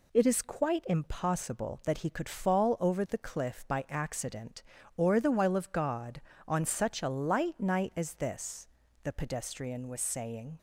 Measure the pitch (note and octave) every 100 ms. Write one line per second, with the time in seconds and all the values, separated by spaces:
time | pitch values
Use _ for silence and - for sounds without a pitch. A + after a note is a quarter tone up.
0 | _ A3+ B3 A#3+ - - D4 E4 - E3
1 | D3 - F3+ F3+ - A#2 A2 - - D#3
2 | D#3 - D3 - F#3+ F#3 A3 A#3 F3+ F#3
3 | G3+ A3+ - D#3+ B2 - - C3+ - D3
4 | D3+ - B2+ G#2+ A2+ - - - - -
5 | F3 G#3+ D4 A#3 F#3+ F#3+ - F3 D3 A#2
6 | A#2+ B2 - - - D#3 D#3+ - A3 -
7 | C#3 C3+ D3 G#3 E4+ - F#3+ F#3 F#3+ -
8 | D#3+ - C3+ F#2+ - - - _ _ _
9 | D3 - C3 B2 - - C3 B2 B2+ B2
10 | - B2+ A2+ A2+ B2 D#3+